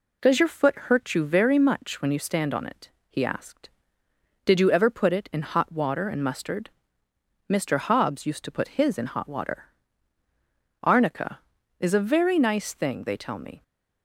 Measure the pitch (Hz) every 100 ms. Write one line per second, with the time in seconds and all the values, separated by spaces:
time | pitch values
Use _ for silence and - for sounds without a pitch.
0 | _ _ 254 262 330 - 285 - - 254
1 | - 175 147 175 233 285 277 202 - -
2 | 143 143 - 170 151 - - - - _
3 | _ - 120 - - - - _ _ _
4 | _ _ _ _ - 185 185 170 226 -
5 | 185 185 - 151 151 170 - 156 143 139
6 | 190 143 139 135 - 202 220 _ _ _
7 | _ _ _ _ _ 196 - 139 - 247
8 | 160 139 151 151 - - - - 294 175
9 | 120 - - 139 - - - _ _ _
10 | _ _ _ _ _ _ _ _ 160 226
11 | 214 - - - _ _ _ _ 180 202
12 | 202 311 349 359 233 214 - - 147 101
13 | 101 101 - 101 65 - _ _ _ _